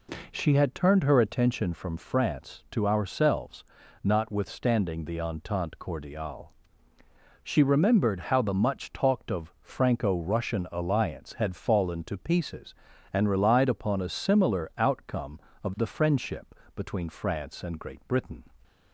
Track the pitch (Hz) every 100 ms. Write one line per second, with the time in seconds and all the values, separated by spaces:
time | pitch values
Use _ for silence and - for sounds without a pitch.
0 | - - - - 156 139 143 - 175 196
1 | 143 135 113 - 123 - 92 82 87 82
2 | - 131 113 69 - - _ 120 101 107
3 | 101 - 151 82 - - - - - -
4 | 95 107 110 101 98 - 123 113 87 82
5 | 78 85 82 80 - 98 82 - - 80
6 | 73 73 107 120 82 _ _ _ _ _
7 | - _ - _ - - 139 139 190 233
8 | 123 95 - 131 107 95 120 135 - -
9 | 135 131 - 92 80 _ - - 127 120
10 | 107 90 85 110 - 101 87 87 87 107
11 | 98 69 - - 104 92 - 107 90 85
12 | - 101 - 175 - - - - - -
13 | - 101 104 98 104 123 131 113 107 95
14 | 90 - - 208 170 92 80 - 113 131
15 | - 87 76 76 - - 98 95 113 -
16 | 156 139 - - - - - - - 95
17 | 85 - 101 80 73 - 90 80 76 69
18 | - 127 - 71 - - _ _ _